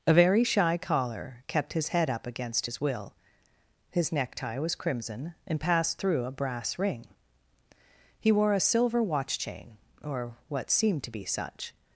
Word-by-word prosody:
A 165 - +8
very 180 +7 +8
shy 185 -8 +3
collar 125 - -3
kept 160 -3 -1
his 160 -2 0
head 170 -2 +2
up 115 - -4
against 120 -1 -2
his 120 - -5
will; 140 -3 -3 0.8
his 170 -3 0
necktie 130 -4 -3
was 160 +3 0
crimson, 120 +6 -4
and 160 -4 -1
passed 165 +1 +2
through 170 -11 +1
a 125 - -5
brass 130 -3 -3
ring; 185 -11 -2 1.1
he 220 - +4
wore 210 0 +4
a 200 - +3
silver 240 +3 +4
watch 145 -10 0
chain, 115 -3 -8 0.3
or 125 -5 -5
what 135 -4 -4
seemed 200 - +3
to 120 - -6
be 110 -3 -8
such. - - -4
150 Hz, 165 wpm, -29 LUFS, 125-175 Hz, 1.1 s, A